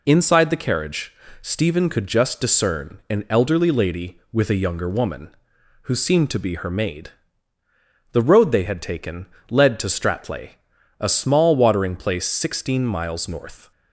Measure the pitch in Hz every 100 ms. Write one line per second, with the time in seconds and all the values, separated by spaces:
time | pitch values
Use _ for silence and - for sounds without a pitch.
0 | - 160 165 165 160 160 - 82 76 76
1 | - _ - - - - 165 170 175 127
2 | 98 113 131 - 120 - 101 78 71 -
3 | _ 104 - 113 127 165 175 131 95 85
4 | 87 - _ 113 107 101 92 85 87 101
5 | 117 69 78 _ _ _ _ _ - 123
6 | - 180 147 - 95 85 90 95 107 76
7 | - _ _ _ _ _ _ _ _ _
8 | _ 120 117 208 196 113 92 92 - 85
9 | - 85 95 - _ 120 139 110 101 -
10 | 107 85 - 60 58 _ _ _ _ _
11 | 104 - 131 143 165 143 117 104 95 90
12 | - 90 - - - - - 131 123 92
13 | 85 82 - 85 80 - _ _ _